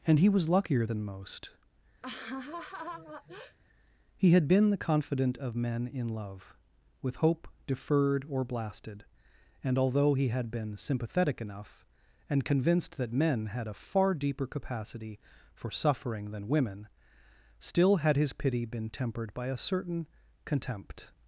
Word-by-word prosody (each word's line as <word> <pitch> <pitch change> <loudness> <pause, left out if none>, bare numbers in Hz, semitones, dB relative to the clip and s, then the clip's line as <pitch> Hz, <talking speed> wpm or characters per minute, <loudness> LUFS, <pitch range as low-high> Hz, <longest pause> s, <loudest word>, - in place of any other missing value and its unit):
And 160 -3 +7
he 195 +6 +8
was 195 -5 +3
luckier 170 - +3
than 110 -2 -2
most. 95 -1 -8 2.7
He 185 -3 +7
had 175 -4 +7
been 205 +5 +7
the 200 - +2
confidant 140 -6 +1
of 125 -4 -6
men 120 0 -2
in 125 -2 -4
love, 100 -4 -8 0.4
with 130 -1 -4
hope 160 +2 +2 0.2
deferred 140 0 +2
or 135 -2 -1
blasted, 110 -4 -7 0.6
and 130 -1 +1
although 140 +2 +4
he 135 -1 +2
had 120 -1 -2
been 110 -3 -5
sympathetic 135 - 0
enough, 100 -4 -11 0.4
and 140 -3 +1
convinced 155 +5 +2
that 125 -4 -3
men 135 -6 +2
had 115 +2 -5
a 105 - -6
far 190 - +2
deeper 140 -2 -2
capacity 110 -5 -7 0.3
for - - -8
suffering 120 -8 0
than 105 0 -8
women, 105 -9 0 0.7
still 190 +3 +5
had 155 -3 +3
his 145 -1 +2
pity 120 -4 -1
been 110 -1 -6
tempered 115 -2 -5
by 125 0 -5
a 130 -1 -2
certain 175 -1 -2 0.4
contempt. 125 -8 -5
130 Hz, 140 wpm, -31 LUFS, 115-150 Hz, 2.7 s, he